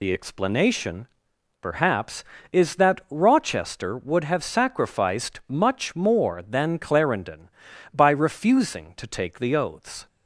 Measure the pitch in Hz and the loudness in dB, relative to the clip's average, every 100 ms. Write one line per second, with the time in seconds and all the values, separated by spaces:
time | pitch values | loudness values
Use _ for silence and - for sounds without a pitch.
0 | 92 92 - - 95 113 220 - - 87 | -2 -4 -6 -6 -2 2 2 0 -6 -8
1 | 120 _ _ _ _ _ 92 - 180 110 | -14 _ _ _ _ _ -10 0 0 0
2 | - - - - - 180 170 - 190 185 | -4 -12 -16 -20 0 2 2 4 2 2
3 | _ 151 196 294 - 101 85 - 92 117 | _ 2 4 4 2 -6 -6 -8 -6 -6
4 | 131 170 151 175 - - 254 - 113 - | -2 -2 0 -4 -2 0 0 0 -2 0
5 | 95 101 - - - 139 226 262 - 165 | 0 0 -6 -12 -8 0 0 0 -8 -2
6 | 196 233 117 85 95 127 156 165 - 147 | 0 2 0 -4 -4 -2 0 -4 2 2
7 | 151 107 87 78 87 _ - - - 147 | 2 -2 -6 -16 -20 _ -20 -20 -10 4
8 | 143 147 151 - 214 262 226 87 80 - | 4 4 -2 0 2 2 2 -6 -14 -16
9 | 120 - 90 - 123 147 113 78 - - | -12 -6 -6 -4 -2 0 -2 -8 -16 -18
10 | - _ | -18 _